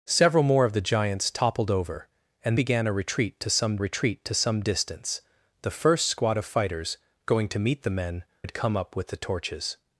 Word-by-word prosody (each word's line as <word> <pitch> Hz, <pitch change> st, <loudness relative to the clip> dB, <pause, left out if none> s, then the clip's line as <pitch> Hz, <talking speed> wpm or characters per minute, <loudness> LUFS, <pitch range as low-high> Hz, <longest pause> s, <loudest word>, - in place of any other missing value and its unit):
Several 170 Hz, -2 st, +6 dB
more 135 Hz, -2 st, +6 dB
of 115 Hz, -, -1 dB
the 105 Hz, -, +1 dB
giants 100 Hz, 0 st, +1 dB
toppled 115 Hz, -3 st, 0 dB
over, 95 Hz, -3 st, -3 dB, 0.4 s
and 115 Hz, 0 st, +1 dB
began 120 Hz, -3 st, +2 dB
a 105 Hz, -, 0 dB
retreat 100 Hz, -1 st, -2 dB
to -, -, -4 dB
some 110 Hz, -2 st, +3 dB
retreat 100 Hz, -1 st, -2 dB
to -, -, -4 dB
some 110 Hz, -2 st, +2 dB
distance, 100 Hz, -3 st, -2 dB, 0.4 s
the -, -, -3 dB
first 160 Hz, +1 st, +3 dB
squad 110 Hz, -2 st, +1 dB
of 105 Hz, -, -4 dB
fighters 90 Hz, -7 st, -2 dB, 0.3 s
going 110 Hz, -2 st, +2 dB
to 100 Hz, -, -3 dB
meet 135 Hz, +7 st, 0 dB
the -, -, -1 dB
men 90 Hz, -2 st, -5 dB, 0.2 s
had -, -, -11 dB
come 110 Hz, -3 st, -1 dB
up 90 Hz, -, -5 dB
with -, -, -5 dB
the -, -, -7 dB
torches. -, -, -5 dB
110 Hz, 200 wpm, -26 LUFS, 100-120 Hz, 0.4 s, Several